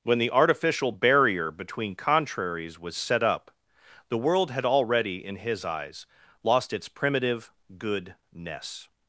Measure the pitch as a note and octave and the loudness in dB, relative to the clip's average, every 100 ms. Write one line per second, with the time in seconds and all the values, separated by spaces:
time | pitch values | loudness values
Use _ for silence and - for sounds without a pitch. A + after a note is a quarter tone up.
0 | A#2 A#2+ A#2 B2 E3 D#3 E3 - B2+ G2+ | 2 2 4 4 4 4 0 0 -4 2
1 | A#2+ C#3+ B2+ F#2 D#2+ D#2 F#2 - G#2+ F2+ | 4 6 4 2 -4 -6 -10 -6 -6 -4
2 | - D#3 D3+ - F2+ E2+ E2 D#2+ E2+ - | 2 2 2 -4 -4 -4 -8 -10 -10 -8
3 | - A#2+ A2+ E2 _ _ _ _ - - | -2 2 2 0 _ _ _ _ -20 -20
4 | _ A#2 C3+ F#3 F3+ B2+ B2+ C#3 A2+ A#2 | _ -2 2 2 0 -2 2 2 2 0
5 | G#2 F#2 G2 G2 A2+ G#2 F2+ D#2+ D2 - | 0 -6 -10 -8 -6 -4 -4 -6 -8 -14
6 | - _ _ _ A2 B2+ - G#2 - - | -20 _ _ _ 2 2 2 -8 -8 -4
7 | C#3+ C#3 B2 A#2 - _ _ F#2 A2 G2+ | 0 0 0 -2 -8 _ _ -8 -4 -4
8 | F2+ - _ E2 E2+ C#2+ - - - _ | -6 -20 _ -14 -12 -10 -12 -14 -18 _